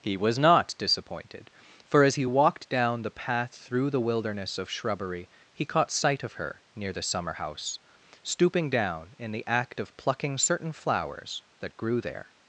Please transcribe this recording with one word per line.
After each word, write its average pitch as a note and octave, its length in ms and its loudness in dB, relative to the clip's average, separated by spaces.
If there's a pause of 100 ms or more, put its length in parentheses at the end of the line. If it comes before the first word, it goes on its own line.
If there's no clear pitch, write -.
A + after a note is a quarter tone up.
He G2 160 -2
was A2 220 2
not D#3 400 6
disappointed, - 720 -6 (360)
for D3 160 8
as C#3 120 6
he C#3+ 100 0
walked C3+ 460 4
down A#2+ 320 0
the G#2+ 80 -4
path A#2+ 440 -4
through C3 360 -2
the C#3 100 0
wilderness A2 580 -2
of F#2 120 -6
shrubbery F#2 580 -4 (240)
he D3+ 140 -4
caught - 260 0
sight C#3+ 320 0
of A2+ 100 -10
her - 280 -8 (120)
near G2+ 180 -4
the F2 100 -6
summer E2+ 320 -4
house, - 460 -8 (420)
stooping E3+ 480 0
down F#2+ 480 -2
in A2+ 140 -8
the A2 140 -6
act A#2+ 320 0
of - 180 -6
plucking C#3 420 -2
certain E3 340 0
flowers F2+ 720 -4 (180)
that - 160 -8
grew A#2 240 0
there. B1+ 320 -8 (160)